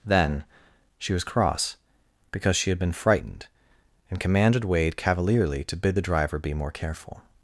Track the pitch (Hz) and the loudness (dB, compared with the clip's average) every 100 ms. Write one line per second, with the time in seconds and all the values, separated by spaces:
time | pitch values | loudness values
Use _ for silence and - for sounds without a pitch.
0 | 104 95 76 71 - _ _ _ _ _ | 4 4 4 0 -8 _ _ _ _ _
1 | - 92 - 120 95 - - - _ _ | -4 -4 0 2 2 0 -6 -8 _ _
2 | _ _ _ 95 98 90 - 90 90 87 | _ _ _ -2 0 2 0 0 -2 0
3 | 110 98 52 - - _ _ _ _ _ | 2 2 0 -14 -18 _ _ _ _ _
4 | _ 90 90 98 110 120 104 85 80 - | _ -4 2 4 4 2 0 2 0 0
5 | 92 90 90 117 82 69 - 85 98 95 | -2 0 2 2 2 -2 -6 -2 0 0
6 | 92 80 76 76 73 73 73 - 82 80 | 0 0 0 -2 -4 -4 -6 -6 -8 -8
7 | - - _ _ | -14 -20 _ _